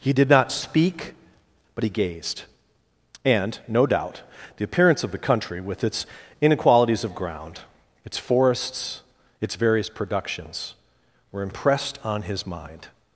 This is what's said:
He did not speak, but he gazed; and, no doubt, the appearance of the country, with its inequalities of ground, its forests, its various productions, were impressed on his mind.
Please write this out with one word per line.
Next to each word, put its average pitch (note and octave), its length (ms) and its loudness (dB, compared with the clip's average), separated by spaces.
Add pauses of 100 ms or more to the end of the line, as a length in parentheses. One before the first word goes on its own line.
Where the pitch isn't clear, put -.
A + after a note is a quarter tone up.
He C#3 120 0
did C3+ 160 4
not C3 220 6
speak, - 600 0 (640)
but A2+ 80 -4
he A2 60 0
gazed; F2+ 540 -4 (800)
and, A2 340 2 (100)
no A#2+ 180 2
doubt, F#2+ 380 -2 (340)
the G#2 80 -4
appearance E3+ 380 4
of G2+ 80 -6
the G2 80 -8
country, G#2 420 -2
with F#2 220 -6
its - 240 -4 (340)
inequalities B2 640 4
of G2+ 100 -6
ground, E2 480 -10 (420)
its - 140 -12
forests, - 840 0 (380)
its G#2+ 140 -6
various A2 340 2
productions, - 840 -8 (580)
were G2 120 -6
impressed C3+ 600 -2
on G#2+ 200 -4
his F#2 240 -6
mind. D#2+ 400 -12 (280)